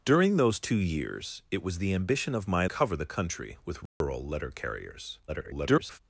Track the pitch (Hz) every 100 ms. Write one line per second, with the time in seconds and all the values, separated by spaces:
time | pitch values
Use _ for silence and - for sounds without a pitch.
0 | - 156 190 196 120 107 - 110 90 78
1 | 55 50 - - _ 98 95 87 95 95
2 | 92 139 - 120 95 90 92 - 135 78
3 | 90 - 87 - 55 - - - - _
4 | 71 62 71 76 64 - 60 50 50 -
5 | - - - 76 - 71 73 139 - -